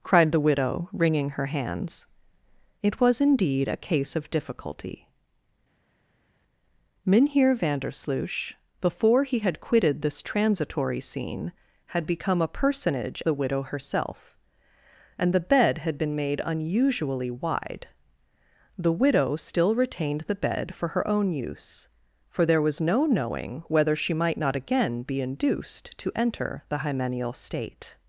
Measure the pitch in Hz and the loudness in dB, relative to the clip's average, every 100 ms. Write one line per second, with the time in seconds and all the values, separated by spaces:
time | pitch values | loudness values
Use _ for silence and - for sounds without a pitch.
0 | - 180 160 156 151 143 131 - 170 175 | 6 4 6 4 2 2 0 -2 -6 0
1 | 165 156 143 143 139 147 123 87 170 - | 2 2 -2 -4 -4 -4 -4 -4 -6 -8
2 | - _ _ _ _ _ _ _ 208 - | -12 _ _ _ _ _ _ _ -4 2
3 | 247 240 285 269 165 135 135 - - 151 | 2 4 4 4 2 0 0 -4 -2 -2
4 | 139 160 - 156 - - - - - - | 0 -4 -2 -4 -4 -10 -10 -10 -12 -12
5 | _ _ _ _ _ _ _ _ _ _ | _ _ _ _ _ _ _ _ _ _
6 | _ _ _ _ _ _ _ _ _ _ | _ _ _ _ _ _ _ _ _ _
7 | 185 202 294 285 262 247 156 143 131 - | 4 6 6 4 4 4 0 0 -4 -6
8 | - 135 175 - - - _ _ 180 - | -4 -2 -2 -6 -8 -14 _ _ -2 2
9 | 220 247 277 233 208 156 - 233 214 147 | 4 4 2 0 0 -2 2 4 4 2
10 | 151 - - 208 214 202 156 - 131 123 | -2 -4 -4 0 2 2 -2 -2 -2 -4
11 | - 131 123 - 165 _ _ _ _ 175 | -6 -6 -6 -6 -8 _ _ _ _ -4
12 | 160 170 - 180 160 - - 277 175 139 | -2 -4 0 0 0 2 0 2 0 0
13 | 117 - 165 143 135 135 131 143 - 180 | -4 -2 -2 0 0 -2 -4 -6 -2 -2
14 | - - - _ _ _ _ _ _ _ | -4 -10 -18 _ _ _ _ _ _ _
15 | - - 180 175 170 277 170 139 156 143 | -20 -2 2 2 4 4 4 2 -4 -2
16 | 156 151 143 143 - 160 156 202 269 - | -4 -2 -2 -2 -2 -4 -2 0 0 0
17 | 139 131 127 123 165 139 - - - _ | -4 -2 -4 -4 -4 -4 -4 -12 -14 _
18 | _ _ _ _ _ _ _ - 165 165 | _ _ _ _ _ _ _ -2 0 4
19 | 277 220 135 151 - - 175 220 254 - | 4 4 2 -2 -2 2 2 2 -2 -2
20 | 151 147 - 202 120 - - - 165 185 | -2 -2 -4 -2 -2 -2 -6 -6 -4 -2
21 | - 208 202 151 76 - - - - _ | 0 0 0 -2 -4 -8 -10 -10 -14 _
22 | _ _ _ - 165 160 151 147 160 220 | _ _ _ 0 4 4 2 2 2 2
23 | 311 190 117 71 64 135 - 156 151 151 | 2 2 0 -4 -6 -10 0 2 4 0
24 | - 160 170 - 147 131 - 262 170 120 | -2 0 0 0 -2 -2 -2 0 0 -2
25 | 123 135 131 135 285 208 - - - - | -4 -4 -4 0 0 0 -4 -8 -10 -8
26 | - - 240 - - 147 _ 147 147 135 | -6 -2 -2 -2 -6 -6 _ -4 -2 -2
27 | 127 123 120 - - 151 117 _ - - | -2 -2 -4 -4 -6 -6 -6 _ -20 -20